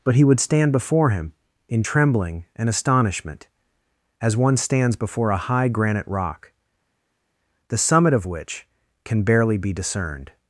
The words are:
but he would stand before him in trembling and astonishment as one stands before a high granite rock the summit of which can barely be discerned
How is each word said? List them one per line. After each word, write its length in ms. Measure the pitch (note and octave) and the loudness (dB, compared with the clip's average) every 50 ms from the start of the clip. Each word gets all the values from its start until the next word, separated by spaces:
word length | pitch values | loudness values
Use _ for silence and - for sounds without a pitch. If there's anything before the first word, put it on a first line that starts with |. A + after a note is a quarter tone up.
| _ | _
but 120 | C3 A#2+ | 2 4
he 80 | C3+ D3 | 6 6
would 160 | C#3 C3+ B2 | 6 4 4
stand 320 | - - D#3 D3+ D#3 D3 | 2 0 0 2 2 2
before 400 | C3+ C3 - - D#3+ D#3+ D#3 C3 | 0 -2 -2 0 0 2 2 2
him 220 | G#2 F2 D#2+ D#2+ _ _ _ _ _ _ _ | 0 -2 -6 -10 _ _ _ _ _ _ _
in 160 | _ A#2+ A2+ | _ -4 -2
trembling 640 | G#2+ - - D3+ D3 D3 B2 G#2+ F#2 E2+ E2 E2+ F2 _ _ | -2 0 0 2 2 2 2 0 -2 -4 -6 -10 -14 _ _
and 140 | - A2+ A2+ | -4 -4 -2
astonishment 800 | A2 - - C#3+ C3 B2+ A#2+ G2+ F2+ - - D#2 D2 - - _ _ _ _ _ _ _ _ _ _ _ _ _ _ _ | -2 -2 0 0 2 2 2 0 -2 -6 -10 -12 -16 -16 -20 _ _ _ _ _ _ _ _ _ _ _ _ _ _ _
as 160 | A2+ A2+ G#2+ | -2 -2 0
one 200 | A#2 B2+ C3+ C3+ | 2 2 2 2
stands 380 | A#2+ - - C#3 C3 B2+ B2 A2+ | 0 0 0 0 0 0 0 -2
before 360 | - A2+ G#2 - A#2+ A#2 G#2+ | -2 -6 -6 -4 -2 0 0
a 60 | G2 | 0
high 320 | F2+ - - B2+ B2 B2+ B2+ | -2 -2 -2 -2 0 0 0
granite 380 | A2+ G#2+ A2 G#2+ G#2+ G#2 - | 0 0 0 0 0 -2 -4
rock 460 | - G2 G2 F#2 D#2+ D#2+ - - - _ _ _ _ _ _ _ _ _ _ _ _ _ _ _ _ _ _ _ _ _ _ _ _ | -4 -6 -4 -4 -6 -8 -10 -18 -20 _ _ _ _ _ _ _ _ _ _ _ _ _ _ _ _ _ _ _ _ _ _ _ _
the 100 | A#2 G#2+ | -4 -4
summit 360 | - - D#3+ E3 E3+ E3 C#3 | 0 2 4 4 4 4 4
of 140 | A2+ F#2 | 2 0
which 400 | F#2 F2 D#2 D2 - - - - _ _ _ _ _ _ _ _ | -4 -8 -10 -10 -12 -16 -16 -18 _ _ _ _ _ _ _ _
can 180 | - A#2 G#2+ | -2 -2 0
barely 360 | G2+ A2 A2+ A#2 A#2 A2+ A2 G2+ | 2 4 4 4 4 2 0 -2
be 140 | F#2 G2 | -2 -4
discerned 600 | F2+ F2 F2+ - - G2+ F2+ D#2 D2 C#2 C#2 - _ _ _ | -6 -4 -6 -6 -6 -6 -6 -6 -8 -10 -14 -18 _ _ _